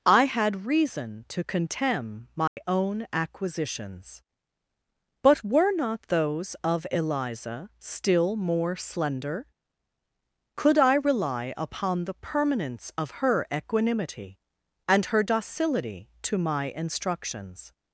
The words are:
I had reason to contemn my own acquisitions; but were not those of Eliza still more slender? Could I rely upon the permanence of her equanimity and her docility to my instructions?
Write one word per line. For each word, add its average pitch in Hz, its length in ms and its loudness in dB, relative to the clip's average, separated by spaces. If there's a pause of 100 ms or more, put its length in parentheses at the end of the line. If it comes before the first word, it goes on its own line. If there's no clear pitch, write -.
I 202 180 8
had 214 420 0
reason 151 600 -2
to - 160 -4
contemn 160 880 -2
my 160 320 -2
own 196 460 0
acquisitions; 151 1080 -6 (1000)
but 285 220 6
were 311 300 4
not 233 340 -4
those 160 560 0
of 165 260 0
Eliza 135 800 -4 (100)
still 185 580 0
more 175 400 0
slender? 147 720 -4 (1080)
Could 294 220 4
I 269 180 6
rely 165 640 -2
upon 180 480 -4
the 185 80 -8
permanence 247 840 -2
of 156 220 -6
her 220 340 2
equanimity 196 840 -2 (500)
and 196 200 4
her 214 140 2
docility 214 840 -2 (140)
to - 160 -2
my 151 360 0
instructions? 147 1000 -6 (200)